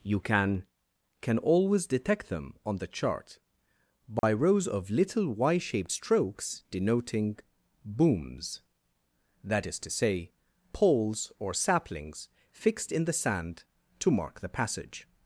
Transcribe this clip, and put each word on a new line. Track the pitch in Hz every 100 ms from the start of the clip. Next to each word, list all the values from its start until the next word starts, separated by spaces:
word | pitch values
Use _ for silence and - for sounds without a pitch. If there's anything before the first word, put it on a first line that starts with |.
You | 101 101
can | - 107 98 95 - _ _ _ _ _
can | - 113
always | - 170 190 202
detect | 175 127 - 208 -
them | 82 69 -
on | 107 98
the | 90
chart | - 131 80 - - _ _ _ _ _ _ -
by | 110 110
rows | 107 165 202 180
of | 101 95
little | 113 190 226 180
Y | 104 135 175
shaped | - 104 90
strokes | - - 220 104 - - - _
denoting | 92 98 120 120 110 107 107 _ _ _ _
"booms", | 104 110 165 95 65 64 - - _ _ _ _ _ _ _ _
that | 98 107 90
is | -
to | -
say, | - 117 92 82 _ _ _ _
poles | - 196 131 107 110 - -
or | 98
saplings | - - 175 - 78 76 - - _ _
fixed | - 220 220 -
in | 160
the | 165
sand | 160 127 98 85 87 _ _ _ _
to | 190
mark | 110 76 -
the | -
passage. | - 113 - - - - _